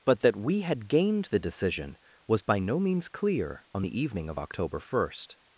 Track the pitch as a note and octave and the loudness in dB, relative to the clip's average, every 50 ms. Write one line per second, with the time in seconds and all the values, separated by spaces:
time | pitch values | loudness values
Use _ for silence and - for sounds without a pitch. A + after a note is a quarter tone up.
0 | _ C3 B2+ - - B2 G#2 G2+ G2+ C#3 F#3+ G#3 F#3 E3+ D#3 B2 G#2+ G2+ D3 D#3 | _ 4 4 6 6 4 4 4 -2 0 0 0 0 -2 -2 -2 0 2 4 4
1 | F#3 G#3 G#3+ G#3 G3 - - G2 E2+ F2 - - G2+ F#2 E2 D#2+ D2 C#2+ C2 - | 4 4 2 0 -2 0 0 0 0 0 -2 0 -2 -2 -2 -2 -8 -10 -12 -16
2 | _ - - _ _ - A2 G#2+ - - G#2+ G2+ F#2 F#2 B2 F3 G3 F#3+ F#3 F3+ | _ -20 -20 _ _ 0 0 2 4 2 2 2 2 0 0 0 0 0 0 0
3 | E3+ - - - - G#3 F#3+ B2 E2+ C#2+ C#2+ - - _ - G2 G2 - - A2+ | -2 -4 -4 -2 -2 0 0 0 -2 -4 -6 -12 -16 _ -4 -4 -2 -2 -2 -2
4 | D3 D3 G#2+ F2+ D#2+ D#2+ D#2 C#2+ D2 - - - F2+ D#2 - D2+ - - - A#2+ | -4 -2 -4 -4 -6 -4 -6 -6 -8 -8 -4 -4 -4 -2 -4 -8 -6 -2 0 0
5 | F#2 C#2 - - - - - _ _ _ _ | 0 0 -4 -8 -10 -10 -12 _ _ _ _